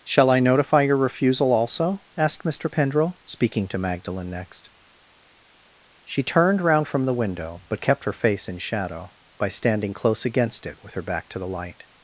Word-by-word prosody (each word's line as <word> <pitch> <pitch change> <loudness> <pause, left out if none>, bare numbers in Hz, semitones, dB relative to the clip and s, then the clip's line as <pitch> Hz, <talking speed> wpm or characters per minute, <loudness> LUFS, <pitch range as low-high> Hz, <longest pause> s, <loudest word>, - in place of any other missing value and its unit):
"Shall 135 -2 +4
I 130 0 +5
notify 140 +3 +4
your 140 0 +3
refusal 130 0 +2
also?" 165 - +1 0.2
asked 155 -1 +3
Mister 160 0 0
Pendril, 155 +3 0
speaking 110 -4 -1
to 95 - -6
Magdalen 90 0 -6
next. 90 0 -7 1.3
She 140 - -3
turned 175 +8 +3
round 155 -3 +2
from 135 -2 -1
the 130 - 0
window, 90 -7 -5
but - - -5
kept - - 0
her - - -3
face 105 -4 0
in 90 - -9
shadow, 90 -5 -6 0.3
by 100 - -1
standing 105 0 +3
close 115 +2 +2
against 120 -1 0
it - - -12
with - - -18
her - - -7
back - - -6
to - - -8
the 90 - -8
light. 90 -1 -10
125 Hz, 180 wpm, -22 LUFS, 95-145 Hz, 1.3 s, I